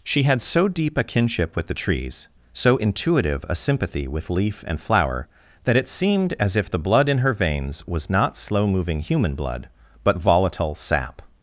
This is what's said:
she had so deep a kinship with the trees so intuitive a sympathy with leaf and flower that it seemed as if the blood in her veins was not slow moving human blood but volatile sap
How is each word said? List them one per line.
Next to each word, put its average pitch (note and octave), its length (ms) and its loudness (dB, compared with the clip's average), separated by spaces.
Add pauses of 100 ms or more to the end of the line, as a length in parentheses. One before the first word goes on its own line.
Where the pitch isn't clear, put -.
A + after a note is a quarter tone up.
she - 200 0
had C3 180 2
so F3 260 2
deep D#3 300 -2
a B2+ 60 0
kinship A#2 520 0
with E2+ 120 -2
the - 60 -6
trees C2 540 -4 (260)
so B2+ 240 2
intuitive C3+ 720 0
a - 80 -2
sympathy - 520 -2
with D#2 220 -6
leaf G2+ 380 -2
and D#2+ 120 -4
flower C#2 480 0 (360)
that - 140 2
it B2+ 100 0
seemed F#3+ 520 0
as G2+ 160 0
if G#2+ 140 0
the F2+ 100 -2
blood G#2+ 280 2
in C#3 120 0
her C3 140 2
veins D2 540 -2
was E2+ 220 -4
not G2 260 0
slow G#2 320 0
moving F2+ 340 0
human G2 340 0
blood B1+ 340 -6 (340)
but G2+ 140 2
volatile E2+ 600 2
sap C#2 460 -2 (220)